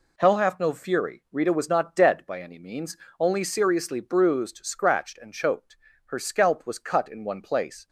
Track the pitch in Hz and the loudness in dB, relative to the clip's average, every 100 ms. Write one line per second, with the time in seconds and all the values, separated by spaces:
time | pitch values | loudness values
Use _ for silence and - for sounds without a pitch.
0 | _ _ 180 208 196 180 170 143 - 175 | _ _ 4 4 0 0 -4 -4 -2 0
1 | 87 - _ 139 165 160 147 170 165 - | 0 -8 _ -2 0 0 0 -2 0 4
2 | 170 - - 92 87 85 90 123 160 - | 4 4 -6 -10 -10 -16 -12 -10 -10 -14
3 | - _ 170 196 185 - 196 170 160 127 | -20 _ 0 0 -4 0 0 0 -4 -8
4 | - 180 180 135 113 - - - 190 104 | -2 2 2 2 -4 -10 -12 0 2 2
5 | - - 113 - 156 113 _ _ _ _ | -2 -18 -18 -4 -2 -2 _ _ _ _
6 | _ 127 - - 185 156 - - - - | _ -8 -4 2 2 2 -6 -12 -2 -2
7 | - 110 104 98 - 135 78 - - | -2 -10 -8 -8 -4 -4 -4 -10 -20